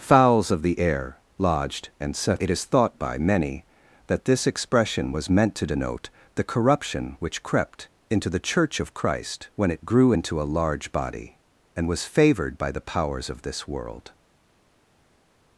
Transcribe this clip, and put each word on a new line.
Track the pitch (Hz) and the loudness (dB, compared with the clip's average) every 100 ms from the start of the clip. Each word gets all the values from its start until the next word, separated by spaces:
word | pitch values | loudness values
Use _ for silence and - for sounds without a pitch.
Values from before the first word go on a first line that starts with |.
Fowls | - 135 127 117 92 | 6 6 8 6 2
of | 90 | 0
the | 85 85 | 0 2
air | 87 71 64 - _ - | 2 0 -4 -14 _ -2
lodged, | 92 76 69 - - _ | 0 2 -2 -8 -14 _
and | 71 | -6
set | 71 - 92 | -4 -2 0
It | 90 | 0
is | 87 | -2
thought | - 139 110 _ | 2 2 2 _
by | 67 64 | -6 -2
many | 82 101 71 69 _ _ _ _ - | 2 2 0 -6 _ _ _ _ -4
that | 90 | -2
this | - 127 139 | 2 2 0
expression | - - 120 107 - 65 | -4 0 0 0 -2 -4
was | 71 73 | -4 2
meant | 92 107 - | 4 4 0
to | |
denote | 76 71 64 60 - _ _ | -4 -2 -4 -6 -14 _ _
the | - | -6
corruption | - 123 117 143 - 71 64 67 | -2 2 2 2 -2 -6 -8 -6
which | 85 - | -8 -8
crept | - 131 - - - _ _ | -2 -2 -2 -8 -20 _ _
into | 104 95 | -2 0
the | 85 | -4
Church | - - 160 - | -2 0 0 -2
of | 78 | -6
Christ, | - 104 65 - - - - | -4 -4 -4 -8 -14 -14 -2
when | 95 | -2
it | 80 - | -2 2
grew | 120 131 | 4 6
into | 98 - 80 | 4 0 -4
a | 73 | -2
large | 80 80 73 - | 0 0 -2 -4
body, | 78 64 58 58 _ _ _ _ | -6 -4 -8 -16 _ _ _ _
and | - 85 | -4 -2
was | 87 | -2
favored | - - 151 110 69 - | -2 4 4 4 -4 -4
by | 71 | -6
the | 69 | -6
powers | - 95 76 65 65 | -6 -4 -2 -4 -8
of | 60 | -10
this | 69 - - | -10 -10 -8
world. | 69 58 57 - _ _ _ _ _ _ _ _ _ _ _ _ _ _ | -8 -10 -14 -20 _ _ _ _ _ _ _ _ _ _ _ _ _ _